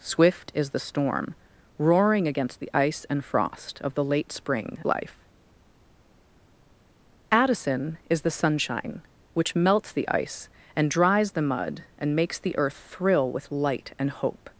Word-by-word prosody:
Swift 175 +2 +4
is 145 -2 -1
the - - -2
storm, 140 -3 -2 0.4
roaring 185 +4 +5
against 140 -3 -3
the - - -10
ice 145 +2 +1
and 145 -1 -2
frost - - -3
of 140 -1 -4
the 145 - +1
late 145 +2 -1
spring - - -4
life. - - -3 2.0
Addison 160 - +2
is 165 -2 +2
the 165 - +1
sunshine, 150 -2 -1 0.3
which 165 -1 +1
melts 190 +4 +3
the - - -2
ice - - -3 0.2
and 150 -1 +2
dries 195 +6 +4
the 160 - -1
mud 135 -4 -2
and 145 +1 -1
makes 165 +1 0
the 185 -3 -4
earth 140 -1 +1
thrill 180 -9 +1
with 140 +3 -7
light 145 -3 -2
and 140 +1 0
hope. 135 - -5
150 Hz, 150 wpm, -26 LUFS, 140-175 Hz, 2.0 s, roaring